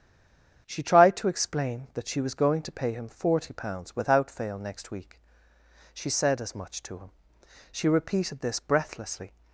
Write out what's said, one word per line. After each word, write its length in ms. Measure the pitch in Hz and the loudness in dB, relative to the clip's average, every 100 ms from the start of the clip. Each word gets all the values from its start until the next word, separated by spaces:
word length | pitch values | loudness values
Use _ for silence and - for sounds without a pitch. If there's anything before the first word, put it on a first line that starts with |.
| _ _ _ _ _ _ | _ _ _ _ _ _
She 160 | - - | -12 -10
tried 340 | 147 175 180 190 | 6 8 8 6
to 100 | 196 | -4
explain 600 | - - 151 135 120 131 | -2 -4 -2 -4 -6 -10
that 140 | - - | -10 -6
she 140 | 143 | -4
was 120 | 131 | -4
going 300 | - 143 156 | 2 2 4
to 80 | - | -4
pay 220 | - 123 | -4 -4
him 140 | 117 117 | -2 -10
forty 460 | - 170 165 - | -2 2 2 0
pounds 420 | - 113 92 90 | -10 -6 -6 -6
without 360 | - 117 139 135 | -6 4 4 2
fail 260 | - 110 101 | -6 -6 -6
next 340 | 101 98 - | -8 -10 -10
week. 300 | 101 - - _ _ _ _ _ _ - | -12 -12 -20 _ _ _ _ _ _ -20
She 160 | - 143 | -10 -6
said 320 | - 147 127 | 0 0 0
as 140 | 110 | -4
much 260 | 104 92 - | -10 -12 -12
to 160 | - 92 | -12 -14
him. 120 | 95 _ _ _ _ - - | -14 _ _ _ _ -20 -16
She 160 | - 160 | -4 0
repeated 540 | 160 - 190 180 143 | 0 0 -2 -2 -4
this 180 | 123 - | -6 -6
breathlessly. 760 | - 147 151 - 104 - 95 _ _ | 0 0 0 -12 -12 -12 -14 _ _